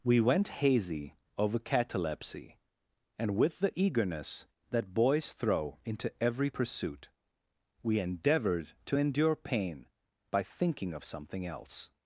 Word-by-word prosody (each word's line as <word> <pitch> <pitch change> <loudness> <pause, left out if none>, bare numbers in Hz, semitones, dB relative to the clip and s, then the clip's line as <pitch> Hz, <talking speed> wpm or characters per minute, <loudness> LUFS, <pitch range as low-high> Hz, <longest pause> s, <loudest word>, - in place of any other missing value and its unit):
We 120 -1 +6
went 130 - +5
hazy 90 - +1 0.2
over 105 +3 +2
catalepsy; 95 -10 -2 0.6
and 105 -3 0
with 155 - +3
the 200 +1 +3
eagerness 115 - 0 0.2
that 110 -6 -1
boys 135 +7 +4
throw 75 -1 0
into 110 -2 -3
every 120 +4 +2
pursuit, 120 - -3 0.7
we 110 -2 +2
endeavored 90 - +1
to 140 - 0
endure 145 +2 +4
pain 90 - -3 0.4
by 100 - +2
thinking 100 - -2
of 75 - -8
something 90 +5 -6
else. 80 - -8
115 Hz, 125 wpm, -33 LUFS, 90-140 Hz, 0.7 s, We